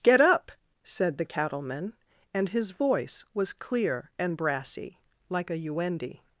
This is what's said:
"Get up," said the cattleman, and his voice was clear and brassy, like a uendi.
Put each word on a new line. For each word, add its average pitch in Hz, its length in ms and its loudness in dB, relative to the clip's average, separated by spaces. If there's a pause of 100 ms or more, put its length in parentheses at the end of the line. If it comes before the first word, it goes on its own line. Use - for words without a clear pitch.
"Get 254 160 8
up," 320 320 6 (320)
said 165 360 -2
the 165 100 -4
cattleman, 147 640 -4 (400)
and 190 160 0
his 208 220 -2
voice 247 520 0 (120)
was 196 180 -2
clear 175 640 -2
and 175 180 0
brassy, 143 640 -4 (320)
like 180 220 -4
a 165 60 -4
uendi. 165 640 -4 (200)